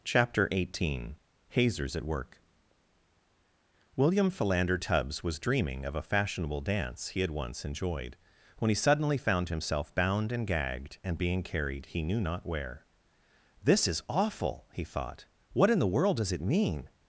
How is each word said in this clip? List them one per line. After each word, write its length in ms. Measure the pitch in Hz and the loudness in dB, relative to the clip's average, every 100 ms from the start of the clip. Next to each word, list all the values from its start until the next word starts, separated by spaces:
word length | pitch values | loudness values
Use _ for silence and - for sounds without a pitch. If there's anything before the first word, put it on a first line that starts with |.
CHAPTER 460 | - 127 120 - 98 | 4 4 4 4 4
eighteen 640 | 92 87 - 85 67 58 69 _ _ _ | 2 0 0 0 0 -6 -12 _ _ _
HAZERS 460 | 127 120 73 69 | 2 2 2 -4
AT 80 | 80 | -4
WORK 380 | 78 73 64 - _ _ _ _ _ _ _ _ _ _ _ _ _ _ _ | -2 -4 -4 -16 _ _ _ _ _ _ _ _ _ _ _ _ _ _ _
William 360 | - 143 196 190 | 2 4 6 2
Philander 480 | - 101 90 90 92 | 2 2 4 4 2
Tubbs 440 | - 82 65 71 | 2 2 2 -4
was 160 | 87 78 | -4 -2
dreaming 460 | - 139 78 65 | 0 0 0 -4
of 100 | 67 | -4
a 80 | 76 | -4
fashionable 600 | - 101 101 - 78 73 | 0 0 0 -4 -4 -2
dance 460 | 71 101 65 78 - | -2 -2 -4 -8 -6
he 120 | - | -2
had 100 | 90 | -2
once 360 | 76 62 65 73 | -2 -6 -8 -8
enjoyed 500 | 73 92 76 62 - _ _ - - | -4 -4 -4 -8 -14 _ _ -20 -2
when 100 | 110 | 0
he 40 | |
suddenly 440 | 104 143 147 151 139 | 2 4 4 2 0
found 320 | - 92 87 | 2 0 0
himself 440 | 80 - 73 73 | -4 -2 -4 -2
bound 380 | - 90 101 107 | 0 0 0 -2
and 140 | 120 101 | -4 -2
gagged 500 | 82 67 64 71 - | -2 -2 -6 -10 -8
and 140 | 95 80 | -6 -2
being 240 | 87 90 | 0 0
carried 440 | 87 82 71 69 - | -2 -4 -4 -6 -6
he 160 | 87 | -4
knew 180 | 80 113 | -2 0
not 260 | 85 87 85 | -2 -4 -4
where. 400 | 78 65 69 _ _ _ _ _ _ _ _ | -6 -6 -12 _ _ _ _ _ _ _ _
"This 240 | - 214 - | 4 4 2
is 160 | 80 - | -2 -4
awful!" 580 | 139 214 - 78 57 - | -2 -2 -2 -4 -4 -10
he 120 | - | -8
thought. 420 | 71 73 62 - - _ _ | -6 -6 -6 -10 -20 _ _
"What 180 | - 202 | 0 2
in 100 | 220 | 4
the 120 | 104 | 2
world 240 | 101 196 131 | 2 0 0
does 160 | 95 | -2
it 80 | 87 | -2
mean?" 480 | 87 180 175 76 65 _ | -2 0 0 -4 -8 _